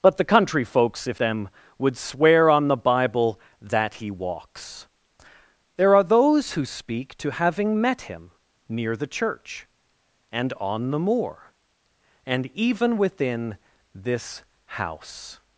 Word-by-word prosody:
But 190 - +6
the 185 - +1
country 195 - +4
folks, 120 -1 0
if 125 - -6
them, 110 -3 -2 0.3
would 135 -1 0
swear 160 +5 +5
on 150 -1 +5
the 140 -2 +2
Bible 120 -3 +1 0.2
that 110 +1 -1
he 105 -2 -9
walks: 95 -2 -10 0.9
there 195 +2 +6
are 200 - +7
those 265 +8 +4
who 150 -6 -2
speak 120 +2 -9
to 150 +2 -6
having 205 +5 +1
met 250 +2 0
him 85 -1 -15 0.4
near 115 0 -4
the - - -8
church, - - -5 0.6
and 120 +3 -3
on 110 +6 -5
the 150 - -2
moor, 220 +7 -3 0.7
and 130 0 -2
even 235 +1 +1
within 120 - -2 0.3
this 120 +5 -6 0.4
house. - - -10
130 Hz, 135 wpm, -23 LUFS, 115-190 Hz, 0.9 s, are